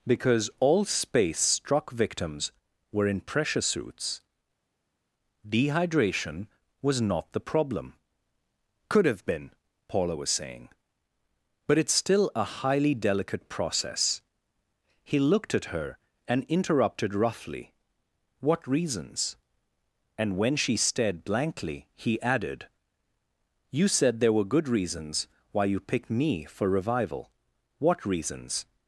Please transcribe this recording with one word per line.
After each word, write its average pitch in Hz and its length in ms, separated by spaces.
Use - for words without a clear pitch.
"Because 120 440
all 170 260
space - 540
struck - 520
victims 90 600
were 104 160
in 98 140
pressure - 400
suits, - 600
dehydration 120 1000
was 135 200
not 95 320
the 110 80
problem 117 540
could 208 180
have 110 180
been," 73 260
Paula 87 280
was 71 160
saying. 62 420
"But 147 100
it's 156 140
still 196 440
a 110 80
highly 143 500
delicate 101 540
process" - 720
He - 140
looked 156 360
at 107 120
her 73 320
and 123 200
interrupted 131 680
roughly. 101 580
"What 156 280
reasons?" 131 720
And 104 180
when 117 200
she 123 200
stared 98 480
blankly, 101 680
he 110 260
added, 101 480
"You 175 180
said 120 320
there 117 140
were 107 220
good 156 120
reasons 82 600
why 101 140
you 98 140
picked - 300
me 113 340
for - 240
revival. 95 640
What 170 260
reasons?" 73 600